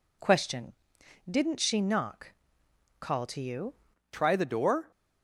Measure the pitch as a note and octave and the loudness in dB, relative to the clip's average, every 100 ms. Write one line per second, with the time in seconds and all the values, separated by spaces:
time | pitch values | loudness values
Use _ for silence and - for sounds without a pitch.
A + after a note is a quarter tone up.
0 | _ _ - F#3 - B2+ A#2 - _ _ | _ _ 4 4 4 -8 -8 -18 _ _
1 | - - - G#3+ D4+ C#4+ - A3 G3 G#3+ | -20 -18 -2 0 0 0 0 0 2 0
2 | A2+ - - _ _ _ _ _ _ _ | -2 -10 -20 _ _ _ _ _ _ _
3 | - C3+ A#2+ - B2+ B2 G#3+ - _ _ | -4 -4 -2 -6 -6 -6 -8 -10 _ _
4 | _ - D3+ F#3 D3 A#2 D#3 D4 - _ | _ 0 2 2 0 2 2 2 -2 _
5 | _ _ | _ _